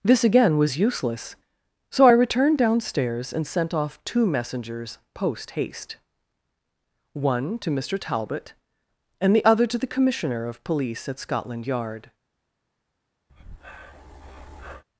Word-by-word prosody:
This 240 +3 +5
again 230 -8 +6
was 150 -1 +1
useless, 135 - -2 0.6
so 270 -1 +8
I 245 - +11
returned 250 +5 +4
downstairs 145 - -1
and 160 -1 -3
sent 165 +1 -3
off 150 -1 -4
two 240 -1 +1
messengers 120 - -5 0.2
post - - -5
haste - - -7 1.2
one 140 - -2
to 175 - -5
Mister 145 +7 -3
Talbot, 110 - -6 0.7
and 195 +3 +4
the 220 - +2
other 225 +2 +6
to 240 +1 -3
the 260 +2 -4
Commissioner 165 - -1
of 120 0 -10
Police 135 -8 -4
at 135 -1 -6
Scotland 120 -2 -6
Yard. 115 -4 -6
150 Hz, 120 wpm, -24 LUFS, -, 1.2 s, I